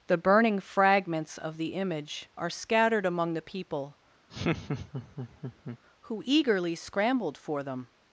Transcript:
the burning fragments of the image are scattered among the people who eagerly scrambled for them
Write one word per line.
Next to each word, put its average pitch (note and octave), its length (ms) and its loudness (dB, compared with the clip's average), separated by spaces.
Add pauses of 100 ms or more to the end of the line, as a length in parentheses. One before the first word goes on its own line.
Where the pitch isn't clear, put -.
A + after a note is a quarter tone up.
the F3+ 100 4
burning G3+ 420 4
fragments F#3 760 2
of D#3+ 200 -8
the D#3+ 160 -4
image D#3+ 640 -4
are E3+ 120 -4
scattered A3+ 560 2
among E3+ 280 0
the D#3+ 80 -4
people D3 560 -8 (2000)
who G#3+ 220 -8
eagerly G#3+ 520 2
scrambled G#3 640 -2
for C#3+ 260 -4
them B2+ 240 -8 (240)